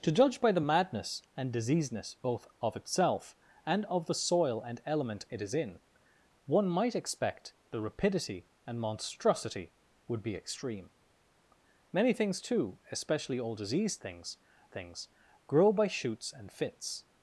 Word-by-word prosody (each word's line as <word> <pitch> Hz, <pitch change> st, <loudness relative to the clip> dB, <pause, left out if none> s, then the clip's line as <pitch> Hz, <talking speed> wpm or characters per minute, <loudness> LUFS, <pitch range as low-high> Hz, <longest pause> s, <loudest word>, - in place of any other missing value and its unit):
To 165 Hz, -, +3 dB
judge 260 Hz, -, +6 dB
by 235 Hz, -3 st, +7 dB
the 175 Hz, -4 st, +3 dB
madness 165 Hz, +5 st, +2 dB
and 130 Hz, -2 st, -3 dB
diseasedness 120 Hz, -, 0 dB
both 120 Hz, -4 st, -2 dB
of -, -, -1 dB
itself, -, -, +1 dB, 0.3 s
and 200 Hz, +2 st, +2 dB
of 180 Hz, -2 st, 0 dB
the 170 Hz, -, 0 dB
soil 170 Hz, -12 st, +3 dB
and 120 Hz, 0 st, -9 dB
element 135 Hz, -10 st, -2 dB
it 120 Hz, -3 st, -7 dB
is 100 Hz, -, -5 dB
in, -, -, -2 dB, 0.7 s
one 190 Hz, +6 st, +4 dB
might 230 Hz, +6 st, +2 dB
expect 185 Hz, -, -3 dB, 0.2 s
the 115 Hz, -, -5 dB
rapidity 110 Hz, -, -1 dB, 0.2 s
and 120 Hz, -1 st, -6 dB
monstrosity 110 Hz, -1 st, -1 dB, 0.3 s
would 115 Hz, -3 st, -4 dB
be 110 Hz, -4 st, -3 dB
extreme. 105 Hz, -9 st, -7 dB, 1.0 s
Many 215 Hz, +7 st, +5 dB
things 200 Hz, -5 st, 0 dB
too, 240 Hz, +2 st, -1 dB
especially 150 Hz, -5 st, -1 dB
all 115 Hz, -2 st, -4 dB
diseased 170 Hz, -, 0 dB
things 85 Hz, -3 st, -9 dB, 0.3 s
things, 85 Hz, -3 st, -10 dB, 0.4 s
grow 185 Hz, +10 st, +8 dB
by 215 Hz, 0 st, +4 dB
shoots 120 Hz, -, -3 dB
and -, -, -17 dB
fits. -, -, -5 dB
145 Hz, 145 wpm, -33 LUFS, 110-185 Hz, 1.0 s, grow